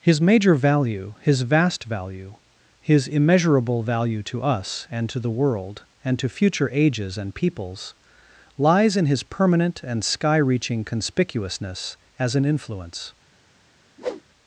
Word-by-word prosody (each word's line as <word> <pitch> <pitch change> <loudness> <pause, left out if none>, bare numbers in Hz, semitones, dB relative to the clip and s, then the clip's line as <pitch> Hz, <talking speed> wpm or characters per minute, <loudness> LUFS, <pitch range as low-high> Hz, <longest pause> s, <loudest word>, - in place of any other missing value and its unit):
His 165 -3 +4
major 195 +1 +6
value, 125 -8 0
his 140 -4 +2
vast 160 +8 +2
value, 95 -3 -9 0.5
his 145 -4 +3
immeasurable 145 -6 +3
value 115 -2 -2
to 120 +3 -7
us 125 -9 -3
and 115 -1 -4
to 130 - -5
the 120 0 -4
world 110 -5 -3 0.2
and 130 -2 -1
to 130 - -2
future 155 - 0
ages 115 -10 0
and 100 -1 -9
peoples, 100 - -5 0.6
lies 190 +9 +4
in 185 - +3
his 140 -5 +1
permanent 175 -3 +1
and 120 -4 -5
sky 155 +8 +1
reaching 125 -5 0
conspicuousness 105 - -4 0.2
as 125 -1 -2
an 140 0 +2
influence. 110 - -5
130 Hz, 135 wpm, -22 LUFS, 110-155 Hz, 0.6 s, major